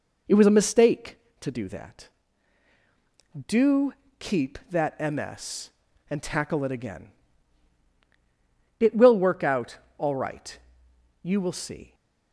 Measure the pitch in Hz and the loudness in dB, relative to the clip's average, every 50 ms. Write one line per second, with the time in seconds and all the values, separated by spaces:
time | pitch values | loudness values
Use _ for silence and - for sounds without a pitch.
0 | _ _ _ _ _ - 196 208 214 208 208 214 196 - - 240 233 240 - - | _ _ _ _ _ 2 4 6 6 6 6 4 2 2 4 4 4 4 4 0
1 | - - - _ _ _ _ _ - 147 123 123 101 90 98 - - - - - | -6 -20 -20 _ _ _ _ _ -12 -10 -8 -8 -8 -8 -10 -14 -16 -18 -20 -20
2 | - _ _ _ _ _ _ _ _ _ _ _ _ _ _ _ _ _ _ _ | -20 _ _ _ _ _ _ _ _ _ _ _ _ _ _ _ _ _ _ _
3 | _ _ _ _ _ _ _ 147 127 - 196 233 269 285 277 277 277 269 - _ | _ _ _ _ _ _ _ -18 -8 -2 0 2 2 2 2 0 -2 -4 -6 _
4 | _ _ _ _ - - 214 170 135 135 - - _ _ 175 170 156 139 - - | _ _ _ _ -8 -4 -2 -2 -2 -4 -8 -20 _ _ -4 -2 -2 -2 -4 -6
5 | 151 151 151 135 104 98 104 - - - - - - - _ _ _ _ _ _ | -8 -6 -6 -6 -8 -10 -12 -14 -14 -14 -14 -14 -16 -18 _ _ _ _ _ _
6 | _ _ 147 147 - - - 156 147 - 170 151 135 131 131 120 123 107 90 76 | _ _ -10 -10 -8 -6 -6 -6 -4 -4 -4 -6 -4 -6 -8 -8 -10 -12 -14 -14
7 | - - _ _ _ _ _ _ _ _ _ _ _ _ _ _ _ _ _ _ | -18 -20 _ _ _ _ _ _ _ _ _ _ _ _ _ _ _ _ _ _
8 | _ _ _ _ _ _ _ _ _ _ _ _ _ _ _ _ 226 214 - 208 | _ _ _ _ _ _ _ _ _ _ _ _ _ _ _ _ 0 2 6 8
9 | 247 254 233 190 180 185 180 185 180 147 135 127 120 - - - _ _ _ - | 8 8 8 6 2 0 0 0 -2 -2 -2 -2 -4 -8 -14 -20 _ _ _ -6
10 | 156 143 139 131 113 - - - _ - - - _ _ _ _ _ _ _ _ | -4 -4 -4 -4 -6 -8 -8 -14 _ -20 -20 -20 _ _ _ _ _ _ _ _
11 | _ _ _ _ - 170 196 208 180 180 - - - - - - - _ _ _ | _ _ _ _ -6 -4 -4 -4 -4 -6 -8 -8 -12 -14 -14 -16 -18 _ _ _
12 | _ _ _ _ _ _ | _ _ _ _ _ _